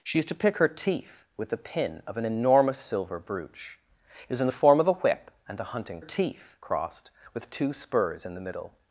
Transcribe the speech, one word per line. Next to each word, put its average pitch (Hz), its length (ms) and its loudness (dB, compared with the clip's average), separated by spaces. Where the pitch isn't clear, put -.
She - 140 -2
used 156 120 0
to 170 60 -4
pick 202 220 0
her 165 100 4
teeth - 580 -4
with 107 120 -8
the 117 80 -2
pin 90 480 -6
of 107 120 -8
an 113 80 -2
enormous 131 540 4
silver 90 400 -4
brooch. - 600 -10
It - 60 -20
was 127 120 -4
in 127 60 2
the 127 60 0
form 147 280 6
of 160 80 4
a 185 60 2
whip - 360 0
and 98 120 -10
a 101 40 -6
hunting 98 380 -10
teeth - 600 -6
crossed, - 500 -6
with - 180 -10
two 143 220 -2
spurs 90 520 -2
in 90 100 -8
the 92 60 -10
middle. 87 320 -10